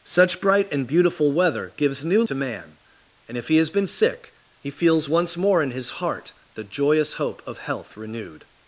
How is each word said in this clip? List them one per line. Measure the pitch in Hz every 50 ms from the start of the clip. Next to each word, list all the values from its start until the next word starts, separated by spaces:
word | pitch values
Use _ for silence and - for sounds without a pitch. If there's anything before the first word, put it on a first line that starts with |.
| _
Such | - - 175 185 180 - -
bright | 196 196 196 202 196 - 151
and | 139 131
beautiful | 110 143 175 175 185 180 - 151 147
weather | 139 160 185 170 120 110 95 90 -
gives | - 147 139 139 - 143
new | 165 185 220 233
to | - 139
man, | 135 139 131 113 90 82 80 76 _ _ _ _ _ _ _ _ _ _
and | - 120
if | 123 113 -
he | 160
has | 160 160 156
been | - 202 202
sick, | 175 - - - 156 90 - - - _ _ _ _ _ _
he | - 139
feels | 139 - 170 165 160 160 143 139
once | 151 170 175 165 -
more | 170 185 202 196 170
in | 147 135
his | 120 131 123 -
heart | - - 180 165 117 - - - - _ _ _ _
the | - 104
joyous | 95 - 139 143 143 156 156 151 - -
hope | - 151 123 104 - -
of | 131 117
health | - - 147 135 101 90 - -
renewed. | 107 110 107 113 117 104 87 78 76 - _ _ _ _